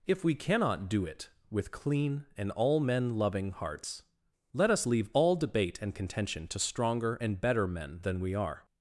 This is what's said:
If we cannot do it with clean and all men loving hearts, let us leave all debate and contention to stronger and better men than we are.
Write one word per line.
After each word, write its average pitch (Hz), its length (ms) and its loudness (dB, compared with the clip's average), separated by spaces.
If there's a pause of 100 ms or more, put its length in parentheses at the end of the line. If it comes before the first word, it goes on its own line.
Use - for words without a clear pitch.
If 185 160 0
we 165 100 4
cannot 135 560 0
do 101 160 2
it - 240 -12 (220)
with 104 180 -2
clean 143 560 -2 (100)
and 101 160 -2
all 139 280 4
men 123 400 0
loving 98 320 0
hearts, - 520 -8 (480)
let 190 200 4
us 196 160 2
leave 117 260 2
all 170 240 6
debate 107 460 0
and 101 120 -4
contention 92 540 -4
to 98 120 -8
stronger 117 600 0
and 107 220 -2
better 117 260 2
men 85 360 -6
than 92 180 -2
we 92 140 -2
are. 90 320 -4 (140)